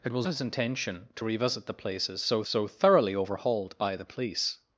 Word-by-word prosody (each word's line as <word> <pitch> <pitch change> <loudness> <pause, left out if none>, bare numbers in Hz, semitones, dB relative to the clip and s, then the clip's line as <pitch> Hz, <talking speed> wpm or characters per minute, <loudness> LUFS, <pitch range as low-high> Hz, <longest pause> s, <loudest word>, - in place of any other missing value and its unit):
It 120 - -3
was 125 0 -1
his 165 -7 -2
intention 120 -7 -3
to 115 - -7
revisit 110 +3 0
the - - -6
places 95 0 -3
so 110 +2 +2
so 105 0 0
thoroughly 185 - +6
overhauled 100 +1 -2
by 100 -2 -1
the 95 - -11
police. 125 -3 -2
110 Hz, 190 wpm, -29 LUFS, 95-125 Hz, -, thoroughly